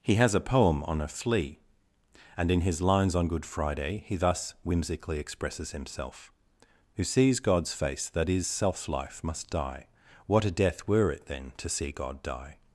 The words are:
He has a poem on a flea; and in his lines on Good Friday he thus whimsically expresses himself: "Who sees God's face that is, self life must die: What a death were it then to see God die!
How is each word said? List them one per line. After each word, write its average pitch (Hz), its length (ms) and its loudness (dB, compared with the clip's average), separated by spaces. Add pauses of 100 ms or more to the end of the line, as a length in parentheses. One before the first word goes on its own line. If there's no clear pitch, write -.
He 107 120 4
has 113 180 4
a 98 60 4
poem 87 460 4
on 80 140 0
a 76 80 -2
flea; - 520 -2 (800)
and 87 120 2
in 90 120 6
his 85 200 0
lines 95 340 4
on 87 120 2
Good 82 180 -2
Friday 76 600 -4
he 101 100 -4
thus 90 380 0 (100)
whimsically 82 540 -2
expresses - 540 -8
himself: - 600 -12 (640)
"Who - 80 -2
sees 131 360 4
God's 87 340 2
face - 360 -4
that 82 200 0
is, 92 160 0
self - 460 -2
life 67 340 -6
must 80 260 -8
die: 67 380 -4 (380)
What 107 180 4
a 101 80 0
death 92 340 2
were 104 260 4
it - 160 -10
then 65 300 -8
to - 120 -8
see 71 220 -4
God 65 300 -10
die! 67 360 -10 (160)